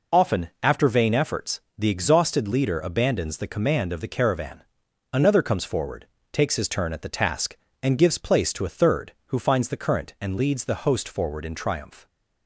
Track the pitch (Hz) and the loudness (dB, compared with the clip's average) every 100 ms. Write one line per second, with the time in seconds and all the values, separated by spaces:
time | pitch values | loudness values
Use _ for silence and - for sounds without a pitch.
0 | _ 175 180 95 82 _ 127 147 143 120 | _ 4 4 0 -2 _ 0 2 4 4
1 | 113 117 151 - - - _ - 107 92 | 4 2 0 -4 -6 -10 _ -2 0 0
2 | 117 160 165 147 101 127 123 82 85 90 | 4 4 4 -2 0 0 0 -2 -2 0
3 | 127 107 80 - 104 - 117 151 90 85 | 0 0 -4 -6 -6 -2 0 0 -2 -4
4 | 110 - 120 82 73 - _ _ _ _ | -6 0 0 0 -6 -12 _ _ _ _
5 | _ 131 175 202 - 95 - 90 71 58 | _ 2 4 4 2 -2 -2 -4 -4 -10
6 | - _ _ - 147 - 110 - 82 82 | -16 _ _ -2 0 0 -2 -2 -4 -4
7 | 87 - 95 - - - _ _ 135 131 | -8 -2 -2 -2 -8 -10 _ _ -2 4
8 | 170 - - 160 90 - 92 - 165 80 | 2 2 0 2 2 -4 -6 2 2 2
9 | - _ _ 127 - 131 120 - - 170 | -4 _ _ -2 0 0 0 -4 -2 -2
10 | - _ 98 95 139 135 - 117 147 127 | -4 _ -6 -2 -2 -2 -4 -2 0 0
11 | - - 82 76 80 80 110 80 69 - | -2 -4 -4 -4 -6 -4 -4 -4 -8 -20
12 | _ _ _ _ | _ _ _ _